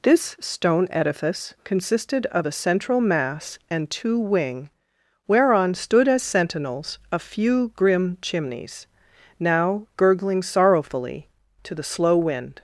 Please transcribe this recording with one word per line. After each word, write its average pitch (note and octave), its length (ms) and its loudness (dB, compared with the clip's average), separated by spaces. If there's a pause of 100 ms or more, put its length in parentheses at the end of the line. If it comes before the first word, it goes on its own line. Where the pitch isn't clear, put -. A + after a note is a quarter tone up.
This D#4+ 360 2
stone F3 500 0
edifice - 640 -4 (100)
consisted A3 640 -2
of E3+ 200 -2
a D3 80 -6
central G#3 480 0
mass D3+ 580 -2 (100)
and D#3+ 200 -4
two A#3 280 -4
wing, D3 520 -4 (580)
whereon G#3 460 4
stood B3 340 2
as C4 160 2
sentinels D3+ 760 -4 (120)
a E3+ 80 -2
few A#3+ 560 -2
grim F#3 460 2
chimneys, - 680 -8 (500)
now E3+ 500 0 (100)
gurgling F#3+ 440 4
sorrowfully D3+ 840 2 (360)
to E3+ 120 -10
the D3+ 80 -8
slow E3+ 320 2
wind. C3+ 480 -2